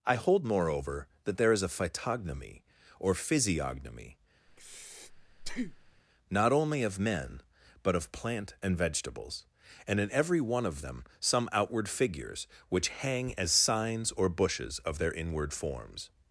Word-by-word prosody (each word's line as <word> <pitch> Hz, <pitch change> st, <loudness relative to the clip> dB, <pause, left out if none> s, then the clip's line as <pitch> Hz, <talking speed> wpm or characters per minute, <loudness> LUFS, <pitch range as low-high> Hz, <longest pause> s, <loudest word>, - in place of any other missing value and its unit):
I 125 Hz, -, +5 dB
hold 180 Hz, -, +4 dB
moreover 75 Hz, -9 st, -1 dB, 0.2 s
that 105 Hz, -3 st, -2 dB
there 115 Hz, +2 st, +6 dB
is 105 Hz, -3 st, +4 dB
a 95 Hz, -, 0 dB
phytognomy, 70 Hz, -4 st, -4 dB, 0.4 s
or 95 Hz, 0 st, +2 dB
physiognomy, 80 Hz, -, -1 dB, 2.1 s
not 100 Hz, +6 st, +4 dB
only 150 Hz, -1 st, +3 dB
of 100 Hz, -4 st, -1 dB
men, 95 Hz, -, -2 dB, 0.4 s
but -, -, +3 dB
of -, -, -4 dB
plant 115 Hz, -4 st, -6 dB
and 95 Hz, -2 st, +1 dB
vegetables; 85 Hz, -4 st, -3 dB, 0.4 s
and 100 Hz, 0 st, +1 dB
in 100 Hz, 0 st, 0 dB
every 155 Hz, -, +3 dB
one 120 Hz, -2 st, 0 dB
of 75 Hz, -6 st, -5 dB
them 65 Hz, -3 st, -11 dB, 0.2 s
some 120 Hz, -2 st, +3 dB
outward 105 Hz, 0 st, +1 dB
figures -, -, -2 dB, 0.2 s
which 90 Hz, -1 st, +2 dB
hang 125 Hz, -2 st, -3 dB
as 95 Hz, -4 st, -1 dB
signs 115 Hz, +3 st, +5 dB
or 95 Hz, -, +2 dB
bushes 85 Hz, -, -1 dB
of -, -, -5 dB
their -, -, 0 dB
inward 80 Hz, -2 st, -4 dB
forms. -, -, -7 dB
100 Hz, 140 wpm, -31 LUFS, 80-115 Hz, 2.1 s, there